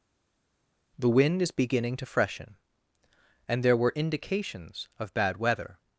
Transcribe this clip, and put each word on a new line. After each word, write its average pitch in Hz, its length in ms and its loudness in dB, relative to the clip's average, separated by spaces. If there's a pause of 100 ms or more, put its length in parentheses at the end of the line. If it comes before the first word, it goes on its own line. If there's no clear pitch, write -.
(960)
The 123 120 2
wind 147 340 4
is 165 80 -2
beginning 123 460 0
to - 80 -10
freshen, - 500 -2 (920)
and 123 140 -2
there 123 140 6
were 120 180 2
indications 156 960 -6 (100)
of 107 140 -8
bad 95 240 0
weather. 104 420 -4 (200)